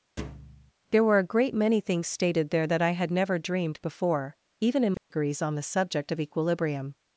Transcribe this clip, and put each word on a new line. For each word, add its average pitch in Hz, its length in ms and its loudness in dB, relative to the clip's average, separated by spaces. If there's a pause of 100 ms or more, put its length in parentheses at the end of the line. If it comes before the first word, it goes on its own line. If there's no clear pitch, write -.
(880)
There 214 140 4
were 214 140 6
a 190 60 4
great 226 300 0
many 214 260 2
things 170 280 -2
stated 165 420 0
there 160 180 0
that 165 140 2
I 170 100 2
had 175 180 -2
never 180 280 0
dreamed 170 440 -4
before, 156 540 -2 (240)
even 240 240 2
in 196 100 2
vagaries 147 500 -2
on 151 120 -2
the 147 80 -4
subject 180 480 -2
of 160 100 -2
equilibrium. 151 760 -2 (220)